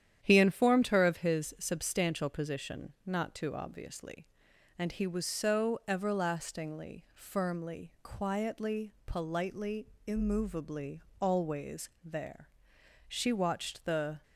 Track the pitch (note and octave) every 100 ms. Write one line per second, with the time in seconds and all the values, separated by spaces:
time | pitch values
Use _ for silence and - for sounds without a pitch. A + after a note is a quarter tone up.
0 | _ _ - G3 F#3+ - B3 B3 A#3+ G3+
1 | F3+ E3 F3 D#3+ D3+ - - E3 - -
2 | E3+ D#3+ D3 - D3+ C#3 - - - -
3 | F#3+ F3+ - - D3+ - - - - -
4 | - - - _ _ _ _ - F3 -
5 | F#3+ F3 E3+ - G#3+ G#3+ A3+ A#3 - F#3
6 | G#3 G3+ F3 E3+ - - D#3 D#3 D#3+ -
7 | _ - - G3+ F3+ F3 E3 D#3+ E3+ _
8 | - - G3 G3 A3 - G#3+ A3 G#3+ _
9 | - F3+ D#3+ E3+ F#3 F3+ G#3 G#3+ - -
10 | - G#3+ G#3+ G#3 G#3+ E3+ D3+ D3+ C#3+ D#3+
11 | - - G3 F#3 D#3+ D3 C#3 D3+ - _
12 | E3 D#3 - - D3 - - - - -
13 | - - B3 A3 F3 D#3 - - - D#3+
14 | D3+ D3+ _